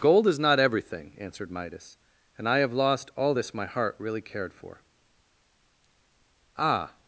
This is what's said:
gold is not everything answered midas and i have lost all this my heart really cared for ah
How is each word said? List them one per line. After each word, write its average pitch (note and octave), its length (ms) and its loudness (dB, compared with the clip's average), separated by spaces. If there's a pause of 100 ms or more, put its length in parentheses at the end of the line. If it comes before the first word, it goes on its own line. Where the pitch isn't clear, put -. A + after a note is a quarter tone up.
gold F#3 240 6
is E3 140 2
not D3 200 4
everything G#2 600 0
answered F#2+ 320 -12
midas F2 480 -12 (360)
and A2+ 140 -4
i B2+ 80 2
have C3+ 160 2
lost C3+ 420 0
all C#3 200 0
this B2 200 -2
my G#2 120 -6
heart A2 340 -4
really A2 220 -6
cared G2 320 -10
for - 280 -18 (1800)
ah A#2+ 380 -2 (120)